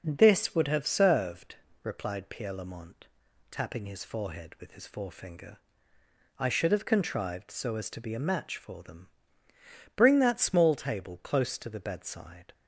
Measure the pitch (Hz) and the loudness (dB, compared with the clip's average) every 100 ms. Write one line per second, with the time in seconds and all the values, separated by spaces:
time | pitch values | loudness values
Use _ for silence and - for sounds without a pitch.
0 | 160 143 220 190 - 165 147 151 - - | -4 6 8 8 0 0 2 0 -2 4
1 | 196 135 92 82 - - _ _ 107 - | 4 4 0 -8 -18 -20 _ _ -10 -6
2 | 110 101 95 - 104 95 92 87 85 - | -6 -6 -8 -8 -6 -6 -8 -10 -12 -18
3 | - _ _ _ _ - - 120 101 98 | -20 _ _ _ _ -6 -4 -4 -8 -10
4 | - 113 98 82 82 - - - - - | -8 -6 -6 -6 -12 -16 -18 -16 -14 -8
5 | 98 - 92 87 95 104 _ _ _ _ | -10 -10 -14 -14 -16 -18 _ _ _ _
6 | _ _ _ _ 123 - 170 202 - 208 | _ _ _ _ -2 0 2 2 2 2
7 | - 120 92 90 - - 123 110 104 - | 2 -2 -2 -6 -10 -6 -4 -4 -6 -8
8 | 113 113 156 185 - - - 87 - 82 | -8 -4 -2 -4 -4 -14 -12 -14 -14 -18
9 | 92 _ _ _ _ _ - - - - | -18 _ _ _ _ _ -20 -20 -14 6
10 | 247 285 254 226 - 180 165 147 139 107 | 6 8 4 2 2 6 6 4 -2 -4
11 | 90 90 - 139 123 - 113 107 98 90 | -6 -14 0 0 0 -4 -8 -6 -6 -8
12 | - - 80 87 90 _ | -10 -14 -14 -18 -20 _